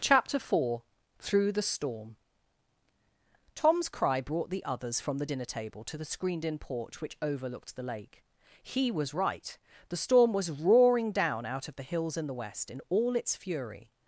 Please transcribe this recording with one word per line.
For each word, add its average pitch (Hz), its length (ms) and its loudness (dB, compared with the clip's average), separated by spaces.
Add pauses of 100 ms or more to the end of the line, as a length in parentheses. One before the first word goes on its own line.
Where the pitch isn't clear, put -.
CHAPTER 269 360 4
four 123 420 0 (380)
Through 202 320 2
the 202 100 -4
Storm 113 540 -6 (1400)
Tom's 339 340 4
cry 135 320 2
brought 151 300 -4
the - 160 -4
others 123 340 -4
from 139 200 -2
the 143 80 -2
dinner 131 220 -6
table 110 360 -8
to - 140 -10
the 156 80 -8
screened 175 400 -4
in 156 120 -2
porch - 440 -8
which - 200 -8
overlooked 131 540 -6
the 127 80 -8
lake. 117 400 -10 (400)
He 254 300 -2
was 151 200 -2
right. 151 460 -4 (300)
The 180 80 -6
storm 240 360 6
was 185 180 0
roaring 226 600 6
down 151 340 0
out 131 220 -4
of 143 80 -10
the 135 80 -10
hills 165 340 -2
in 156 100 -2
the 131 120 -6
west - 320 -8
in 127 180 -8
all 240 280 2
its - 180 -2
fury. 127 540 -6 (180)